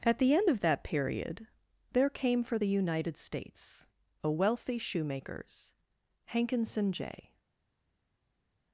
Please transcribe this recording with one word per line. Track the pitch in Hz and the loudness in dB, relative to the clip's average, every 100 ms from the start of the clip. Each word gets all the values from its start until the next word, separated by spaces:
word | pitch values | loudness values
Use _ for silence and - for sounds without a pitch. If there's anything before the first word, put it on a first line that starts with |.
At | 233 226 | 2 4
the | 262 | 4
end | 302 427 | 6 4
of | 226 | 2
that | 165 143 | 2 0
period | - 147 135 120 - 180 220 _ _ _ _ | 0 -2 0 -2 -4 -8 -12 _ _ _ _
there | 247 277 | 2 2
came | - 247 247 | 2 0 2
for | 233 220 | 0 0
the | 202 | 2
United | 196 180 160 160 156 | 2 2 0 -2 -6
States | - 135 - - - - - _ _ _ | -8 -8 -8 -18 -20 -20 -20 _ _ _
a | 156 | -2
wealthy | 156 196 240 - 240 | 2 2 2 -4 -6
shoemakers, | - 170 151 139 - - - - - _ _ _ _ _ - | -4 -4 -2 -4 -6 -12 -10 -14 -14 _ _ _ _ _ -4
Hankinson | 233 240 240 226 220 202 | -2 0 0 0 0 0
J. | 180 - - - _ _ _ _ _ _ _ _ _ _ _ _ _ _ | -2 -8 -10 -18 _ _ _ _ _ _ _ _ _ _ _ _ _ _